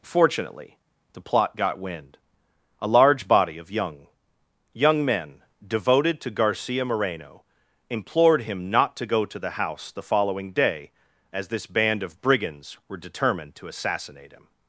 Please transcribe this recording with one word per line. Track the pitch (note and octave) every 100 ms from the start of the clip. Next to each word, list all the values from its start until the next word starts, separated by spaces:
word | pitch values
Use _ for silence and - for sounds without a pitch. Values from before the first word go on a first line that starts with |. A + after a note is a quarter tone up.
Fortunately | - F3+ D#3+ - E2+ C#2+ - _ _ _ _
the | -
plot | - A#2 G#2 G#2+
got | G2 F2
wind. | F#2+ E2 C#2+ _ _ _ _ _ _ _
A | G#2+
large | A#2 C#3 C#3+ F#2+
body | G#2+ F2 D#2+
of | E2
young | G#2+ F#2 C#2+ C#2+ _ _ _ _ _ _
young | A2 C#3+ D#3
men, | C#3+ G2+ D#2 C#2 _ _ G2+
devoted | A2 G2+ C3 D#3 D#3+
to | B2
Garcia | G#2 G#2+ G2+ - B2+ B2+
Moreno, | A2 G2 D#2+ D2 D#2 _ _ _ _ _
implored | A#2 - D#3+ E3 D3+
him | G#2+ F#2+ F2+
not | A2+ C3+ -
to | A2+
go | A2+ G2+
to | G2
the | F2+
House | F#2+ F2 D2+ -
the | -
following | - G#2+ G2+ F#2+ G2
day | G2 B2+ D#2+ D2 _ _ _ _
as | F#2+ F#2
this | A2+ -
band | G2+ A2 G#2+
of | F#2 -
brigands | C3 C3 F2+ D2 C#2+ - _
were | F#2+
determined | F2 - C3 F#2 D2+ -
to | F2
assassinate | - G2 E2+ - C#2+ C#2
him. | - _ _